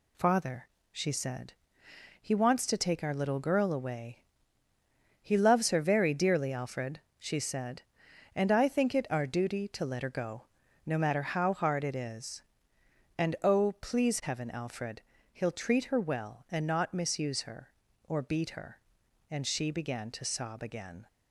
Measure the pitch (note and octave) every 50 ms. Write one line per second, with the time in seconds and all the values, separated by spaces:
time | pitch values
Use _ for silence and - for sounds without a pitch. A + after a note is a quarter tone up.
0 | _ _ _ - - F3 F3+ F#3+ - C3 B2+ A#2 - _ _ _ _ _ _ -
1 | - D3+ C3+ - - C3+ B2+ - - - - _ _ _ _ _ _ - - -
2 | - - - _ _ - G#3+ G3+ A3 A#3 C4 B3+ - - A3+ G3 - F3+ E3+ -
3 | - D3+ C#3+ C#3 C#3+ C#3 C#3 C#3 C#3 D#3+ F3 G3+ G3+ F#3+ D#3+ C3 B2+ B2+ B2 A#2
4 | A#2 A#2 A#2+ _ _ _ _ _ _ _ _ _ _ _ _ _ _ _ _ _
5 | _ _ _ _ _ - G#3 G3 G3+ G#3+ A#3+ A#3 A3+ - F#3 E3 D3+ E3+ G3+ A3
6 | G3 D#3 D3 C#3+ F3+ F#3+ F#3 D#3 C#3 C3+ C3 B2 B2 - - - B2+ C3 D3+ -
7 | _ _ _ _ - - D#3+ D3 - - - C3 B2+ B2 C3 - _ _ _ _
8 | - - - - - - _ - F#3+ F#3+ G#3+ A3 C4+ C#4 - C#4+ C4+ B3 - C4+
9 | B3+ - D#3+ D#3 D3 C3+ C3 F3 F#3 G3 G3 G3+ G3+ G3+ - - E3+ C3+ C3 B2
10 | C3 C3 - C#3 A#2+ A2+ A2 A2+ - _ _ _ _ _ _ _ _ D3+ D#3+ D#3+
11 | D#3+ D3+ C#3+ C#3+ C#3 - - F#3 F3 F#3+ G3 - F3+ D#3 D3 C#3+ D3 C#3+ C3+ C3
12 | B2 A#2 A2 A2+ - - - - _ _ _ _ _ _ _ _ _ _ _ _
13 | _ _ _ - E3+ E3 D#3+ - - G3 G3+ G3+ G#3 G3+ G3 _ - - - A#3+
14 | B3 A#3+ G#3+ - - D#3 C3 A#2+ B2 A#2 - A#2 A#2+ A#2+ - - B2+ A2+ A2 -
15 | _ _ _ _ _ _ _ - - F3+ B3+ - - - A#3 C4 - - C4+ B3
16 | F#3+ D3+ C#3+ A#2+ G#2+ G#2 A2+ - - _ F3+ D#3+ D#3 D#3 D#3+ E3 F3 - - F3+
17 | F3 E3 - - D3+ D3 C3+ - - - A2+ - B2+ _ _ _ _ _ _ _
18 | _ - D#3+ D3+ C3 _ D#3 D#3+ E3 - - - - - - _ _ _ _ _
19 | _ _ _ _ _ _ D#3 C#3+ C3+ - - - D#3 D#3 D3 E3+ D3+ C#3+ B2+ A#2
20 | G#2+ A#2 - - C3 - - - B2+ A2+ A2 A2+ A#2+ A2+ A#2 A2+ G2 F#2 E2+ F2+
21 | A2 _ _ _ _ _